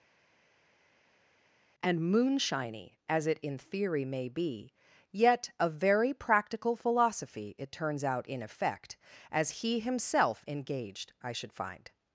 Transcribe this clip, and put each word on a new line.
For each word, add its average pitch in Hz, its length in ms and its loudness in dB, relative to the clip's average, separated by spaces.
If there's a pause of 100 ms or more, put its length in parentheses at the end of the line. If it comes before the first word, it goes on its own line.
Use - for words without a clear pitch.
(1800)
And 175 180 4
moonshiny 165 960 0 (100)
as 156 200 2
it 156 120 0
in 143 180 -4
theory 175 480 -2
may 131 240 -4
be, 127 440 -4 (380)
yet 240 480 4
a 170 100 4
very 196 440 4
practical 226 640 0
philosophy 226 840 0
it 135 140 -10
turns 151 320 -2
out 127 240 -2
in 127 160 -6
effect, - 540 -6 (340)
as 156 300 -2
he 233 180 0
himself 220 680 0
engaged 131 760 -6
I 123 100 -6
should 113 220 -10
find. 92 380 -10 (240)